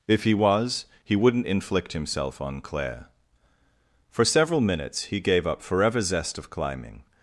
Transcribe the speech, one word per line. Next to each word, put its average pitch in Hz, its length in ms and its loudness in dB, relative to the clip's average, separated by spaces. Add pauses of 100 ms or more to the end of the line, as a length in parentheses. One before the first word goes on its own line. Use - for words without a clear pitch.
If 107 160 4
he 110 100 4
was, 104 520 2 (180)
he 107 120 0
wouldn't 120 320 4
inflict 92 460 -2
himself 73 480 -6
on 69 200 -8
Claire. 65 480 -8 (1000)
For - 160 2
several 156 360 4
minutes 87 440 -2
he 104 140 -4
gave 90 280 2
up 78 140 -2
forever 110 400 2
zest 87 360 -4
of 80 120 -14
climbing. 65 540 -8 (200)